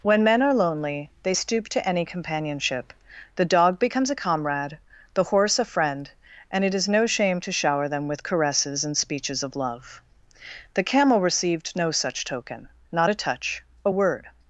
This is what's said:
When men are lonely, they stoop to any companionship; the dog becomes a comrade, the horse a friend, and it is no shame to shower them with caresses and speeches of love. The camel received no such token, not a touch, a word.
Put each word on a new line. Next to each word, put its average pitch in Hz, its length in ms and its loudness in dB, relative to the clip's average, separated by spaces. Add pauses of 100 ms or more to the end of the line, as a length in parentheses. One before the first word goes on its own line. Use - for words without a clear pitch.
When 214 200 4
men 226 180 6
are 277 140 4
lonely, 151 560 -2 (100)
they 185 140 0
stoop 220 380 -2
to - 140 -2
any 180 200 0
companionship; 151 880 -6 (420)
the 185 100 2
dog 175 360 4
becomes 254 280 2
a 285 60 -2
comrade, 147 640 -2 (360)
the 185 100 4
horse 202 340 2
a 233 60 0
friend, 143 440 -2 (440)
and 190 100 0
it 196 100 2
is 185 140 -2
no 208 180 4
shame 190 360 0
to 190 100 -8
shower 143 380 0
them 147 180 -4
with 147 160 -6
caresses 147 600 -2
and 151 120 -4
speeches 143 460 -4
of 139 140 -8
love. 123 440 -6 (760)
The 190 100 0
camel 269 340 4
received 175 560 0
no 170 160 0
such - 320 -4
token, 120 460 -10 (240)
not 170 180 2
a 208 60 0
touch, - 480 -6 (200)
a 202 60 2
word. 185 400 0 (220)